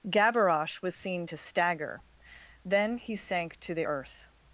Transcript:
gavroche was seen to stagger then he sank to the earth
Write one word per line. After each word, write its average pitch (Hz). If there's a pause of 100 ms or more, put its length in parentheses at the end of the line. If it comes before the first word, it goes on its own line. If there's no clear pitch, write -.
gavroche 202
was 185
seen 180
to 165
stagger 170 (640)
then 208
he 233
sank 175
to -
the 160
earth - (280)